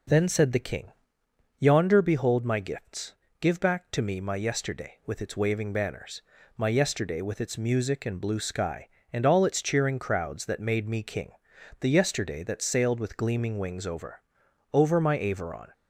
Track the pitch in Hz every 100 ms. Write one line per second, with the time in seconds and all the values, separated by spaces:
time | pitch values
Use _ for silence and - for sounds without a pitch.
0 | - 151 180 - 139 123 - 90 - _
1 | _ _ _ _ _ _ 139 147 185 208
2 | 175 147 127 123 120 107 92 69 _ -
3 | - _ _ _ 160 175 185 180 _ -
4 | 104 95 98 98 110 - - - 85 _
5 | - 107 104 - 104 104 104 101 98 -
6 | - - _ _ - - 110 120 143 -
7 | 101 82 98 104 117 - 113 127 127 139
8 | 117 90 101 107 - - 90 - - _
9 | _ 120 135 180 190 - - 143 135 131
10 | - 98 78 73 - 101 110 113 107 113
11 | 104 107 - - _ - - - 131 156
12 | 190 - 85 73 87 104 - 131 123 120
13 | 107 - 117 120 117 104 92 90 92 82
14 | 76 - _ _ _ _ _ 139 151 170
15 | 156 147 101 92 85 55 53 _